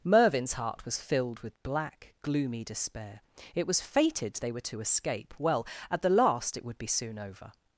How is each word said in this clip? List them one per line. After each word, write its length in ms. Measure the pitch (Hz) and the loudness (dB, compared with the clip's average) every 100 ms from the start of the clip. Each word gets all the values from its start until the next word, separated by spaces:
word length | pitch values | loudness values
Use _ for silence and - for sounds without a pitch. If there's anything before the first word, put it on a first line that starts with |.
Mervyn's 500 | 175 214 233 139 127 | 6 6 8 4 0
heart 300 | - 113 - | -2 -4 -6
was 160 | - - | -6 -6
filled 420 | - 135 123 117 | 0 0 0 -6
with 200 | 113 _ | -12 _
black, 500 | 131 147 151 _ - _ | -6 -4 -4 _ -20 _
gloomy 400 | 147 147 135 117 | -2 0 0 -4
despair. 580 | 113 107 - 113 104 104 _ - - | -8 -6 -6 -6 -14 -16 _ -20 -6
It 140 | - 170 | -4 0
was 140 | 180 | 0
fated 580 | - 277 320 - 107 - | 2 2 2 0 -6 -4
they 120 | 120 | -6
were 100 | 117 | -6
to 180 | - 107 | -8 -6
escape. 540 | 110 - 160 110 - - | -2 0 0 -6 -8 -2
Well, 300 | 151 135 - - - | 0 0 -2 -12 -6
at 100 | 175 | 0
the 80 | 185 | 4
last 460 | 190 247 120 - | 6 6 2 -4
it 80 | - | -6
would 160 | 120 113 | -10 -10
be 80 | 107 | -2
soon 320 | - 117 107 | -2 -2 -8
over. 320 | 101 95 107 _ _ | -10 -12 -18 _ _